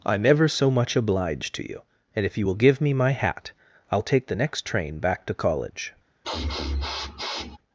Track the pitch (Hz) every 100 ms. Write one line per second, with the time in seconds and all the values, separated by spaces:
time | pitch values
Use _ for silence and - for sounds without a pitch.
0 | - 101 117 147 160 - 135 127 120 127
1 | 107 95 87 73 - - - - _ _
2 | _ - 95 - 98 98 127 135 147 131
3 | 131 135 95 - - _ _ _ _ 98
4 | - 135 - 95 147 - - 107 76 78
5 | 90 92 - 104 90 76 58 - - -
6 | _ _ - - 71 69 71 69 69 -
7 | - - - - - - _